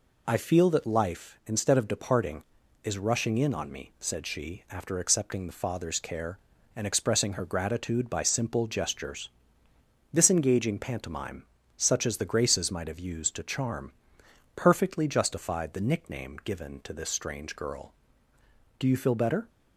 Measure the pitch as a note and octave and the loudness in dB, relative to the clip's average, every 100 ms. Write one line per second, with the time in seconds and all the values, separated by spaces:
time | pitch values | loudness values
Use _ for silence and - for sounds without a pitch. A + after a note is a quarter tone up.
0 | _ _ - A#2 - E3 F3+ D#3 A2+ A2 | _ _ -2 -2 4 6 6 4 2 2
1 | G2 E2 - - - A2 - C3 G#2 G#2 | 2 -2 -12 -18 -4 0 4 4 4 -6
2 | - B2 F2 D2+ - _ _ _ - G2+ | 2 2 2 -8 -16 _ _ _ -6 -4
3 | G2+ A#2 A#2+ A2+ D3 F2 C#2+ C2+ - _ | -2 0 0 0 0 0 -6 -10 -16 _
4 | - E2 - - D2 F2+ _ F2+ - F#2 | -6 -6 -6 -8 -8 -10 _ -12 -6 -4
5 | F2 - - G2+ F2 - F#2+ F2+ E2+ - | 0 0 0 -6 -6 -4 -4 -4 -4 -6
6 | - E2+ E2 G2 _ _ _ - G#2 - | -6 -6 -6 -8 _ _ _ -6 -2 0
7 | - A2 G#2+ F#2 F2 F#2 F#2+ A#2 - A#2 | 2 2 0 -4 -4 -2 0 -2 0 -2
8 | A#2+ E2+ D#2 - A2+ B2 A2+ G2+ E2 - | 0 -2 0 0 0 0 -2 -2 -4 -4
9 | C#2 - - _ _ _ _ _ _ _ | -8 -10 -14 _ _ _ _ _ _ _
10 | _ D3+ E3+ F3+ C3+ B2 A2+ G2+ - A#2 | _ 4 6 6 6 4 2 -4 -4 -6
11 | - D2 B1+ C2+ - _ _ - - B2 | -6 -8 -8 -12 -18 _ _ -2 2 2
12 | B2 G#2 F#2+ A2+ A#2+ - F2 F2 D#2+ E2 | 2 -2 0 2 4 2 0 -4 -6 -8
13 | F2+ E2 D#2 - D#2+ - B2+ D2 C#2 _ | -8 -4 -4 -4 -8 -4 -4 -4 -10 _
14 | _ _ _ _ _ - F3 F3 F#3 - | _ _ _ _ _ 6 6 8 2 0
15 | D#3 B2+ - G2 - E2 D#2+ - G#2+ E3 | 2 2 2 -2 -4 -4 -4 -2 0 0
16 | - C#2 C2 D2+ - F#2 C#2+ C#2 - D#2+ | -2 -10 -10 -8 -6 -6 -6 -12 -12 -8
17 | D#2+ - E2 C#2+ D#2 - D2 C#2+ - _ | -6 -6 -6 -8 -10 -8 -8 -8 -12 _
18 | _ _ _ _ _ _ _ _ C3 B2+ | _ _ _ _ _ _ _ _ 0 2
19 | C3+ A#2 A#2 E3+ A3+ _ _ | 2 2 2 0 -4 _ _